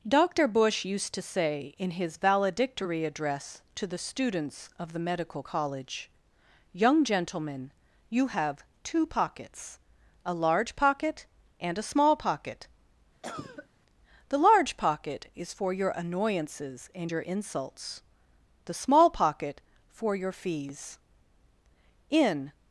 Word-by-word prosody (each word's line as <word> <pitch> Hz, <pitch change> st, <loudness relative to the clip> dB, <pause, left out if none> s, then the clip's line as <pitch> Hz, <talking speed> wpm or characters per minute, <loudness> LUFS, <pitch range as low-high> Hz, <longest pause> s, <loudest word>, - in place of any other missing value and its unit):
Doctor 320 Hz, +4 st, +5 dB
Bush 220 Hz, -1 st, +3 dB
used 195 Hz, +1 st, -3 dB
to 190 Hz, -, -4 dB
say 150 Hz, -7 st, -3 dB
in 185 Hz, -1 st, -3 dB
his 170 Hz, -2 st, -5 dB
valedictory 195 Hz, -2 st, +1 dB
address 145 Hz, -2 st, -5 dB
to -, -, -4 dB
the 180 Hz, -2 st, -7 dB
students 175 Hz, -, -3 dB
of 170 Hz, -1 st, -9 dB
the 170 Hz, 0 st, -5 dB
medical 170 Hz, -4 st, -4 dB
college, 140 Hz, -4 st, -5 dB, 0.6 s
"Young 250 Hz, -, +5 dB
gentlemen, 165 Hz, -, -3 dB, 0.4 s
you 255 Hz, +4 st, +2 dB
have 150 Hz, -, -3 dB, 0.2 s
two 325 Hz, -1 st, +1 dB
pockets: -, -, -5 dB, 0.4 s
a 175 Hz, -, -2 dB
large 165 Hz, +7 st, +1 dB
pocket 285 Hz, +2 st, +2 dB, 0.3 s
and 175 Hz, 0 st, -4 dB
a 215 Hz, -, -3 dB
small 295 Hz, +6 st, +5 dB
pocket. -, -, -5 dB, 1.6 s
The 280 Hz, -, 0 dB
large 385 Hz, -, +7 dB
pocket 150 Hz, -2 st, -2 dB
is 175 Hz, 0 st, -9 dB
for 190 Hz, -2 st, -3 dB
your 190 Hz, 0 st, 0 dB
annoyances 170 Hz, -, -4 dB
and 170 Hz, -2 st, -7 dB
your 165 Hz, -1 st, -2 dB
insults, 180 Hz, -7 st, -7 dB, 0.6 s
the 175 Hz, -, -8 dB
small 310 Hz, -, +8 dB
pocket 150 Hz, -, -1 dB, 0.4 s
for 215 Hz, -3 st, 0 dB
your 190 Hz, 0 st, -4 dB
fees." 145 Hz, -6 st, -8 dB, 1.1 s
In 195 Hz, -, +3 dB
180 Hz, 120 wpm, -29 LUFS, 155-225 Hz, 1.6 s, small